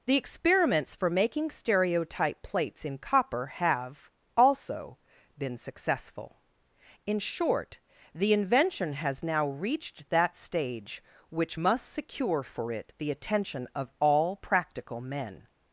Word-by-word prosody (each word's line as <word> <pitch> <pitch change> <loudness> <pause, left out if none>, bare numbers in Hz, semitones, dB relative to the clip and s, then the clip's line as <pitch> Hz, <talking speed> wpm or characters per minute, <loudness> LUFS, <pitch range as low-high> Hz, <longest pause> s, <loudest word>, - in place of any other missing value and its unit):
The 265 +2 +5
experiments 330 - +3
for 180 - +1
making 235 - +1
stereotype 185 - +1
plates - - -3
in 140 -2 -5
copper 135 - +1
have, 140 -4 -2 0.2
also, 265 +3 +3 0.4
been 135 -4 -5
successful. - - -4 0.7
In 210 +1 0
short, 330 - 0 0.3
the 200 +5 +3
invention 210 - +3
has 140 -1 -3
now 155 -2 +1
reached 165 - -4
that 170 +1 +3
stage 125 - -4 0.3
which 165 0 -2
must 185 +9 +2
secure 255 - -2
for 115 -1 -6
it 110 -2 -8
the 150 -1 -3
attention 170 - -2
of 135 -3 -5
all 150 +6 +4
practical 180 - -1
men." 130 -5 -8
170 Hz, 120 wpm, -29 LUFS, 140-210 Hz, 0.7 s, The